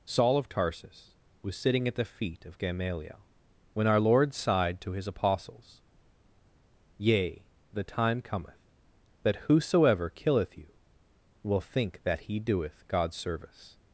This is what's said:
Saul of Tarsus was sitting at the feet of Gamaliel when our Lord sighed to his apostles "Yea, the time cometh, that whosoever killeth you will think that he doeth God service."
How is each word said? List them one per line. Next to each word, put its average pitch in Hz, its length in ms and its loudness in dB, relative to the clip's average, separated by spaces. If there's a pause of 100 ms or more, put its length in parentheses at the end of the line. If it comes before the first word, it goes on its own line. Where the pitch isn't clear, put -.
Saul 127 320 2
of 143 100 -4
Tarsus - 680 -6 (240)
was 98 160 -8
sitting 127 300 0
at 123 80 -4
the 117 100 -2
feet 87 400 -8
of 87 140 -18
Gamaliel 90 680 -6 (460)
when 107 140 2
our 107 120 6
Lord 127 340 4
sighed 92 480 -2
to 95 100 -6
his 92 160 -6
apostles - 760 -4 (1160)
"Yea, 101 520 0 (220)
the 104 120 -6
time 117 380 -2
cometh, - 440 -10 (580)
that - 240 0
whosoever 143 600 4
killeth 120 480 -2
you - 200 -20 (640)
will 101 180 0
think - 420 -6
that 85 180 -2
he 107 180 -6
doeth 95 480 -4
God 85 260 -2
service." - 680 -12 (140)